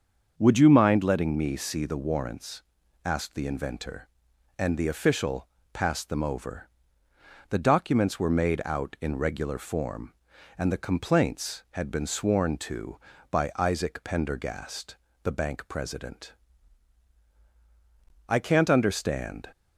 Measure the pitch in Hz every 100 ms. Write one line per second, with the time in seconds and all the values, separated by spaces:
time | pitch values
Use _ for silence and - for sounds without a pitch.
0 | _ _ _ _ 113 120 151 139 107 107
1 | 95 95 80 76 76 69 - 80 73 73
2 | 71 78 62 57 - - _ _ _ _
3 | 90 78 - - 69 69 69 60 - -
4 | - _ _ _ _ - 92 80 78 78
5 | 160 - 76 65 - _ _ - 87 76
6 | - 76 76 64 64 - - _ _ _
7 | _ _ - - _ 98 101 156 - 127
8 | 98 - 85 82 85 78 - 76 71 -
9 | 80 67 78 76 73 67 - 82 65 53
10 | - _ _ - - - 90 92 - 87
11 | - 165 85 - - - _ - 76 76
12 | 73 - 104 101 87 73 - 60 55 -
13 | - - _ 82 73 - 90 85 85 -
14 | - 87 73 67 62 50 - - - -
15 | _ _ - 71 76 65 - - 65 -
16 | 64 - - _ _ _ _ _ _ _
17 | _ _ _ _ _ _ _ _ _ _
18 | _ - - 120 - 160 160 135 110 -
19 | 87 67 57 50 - _ _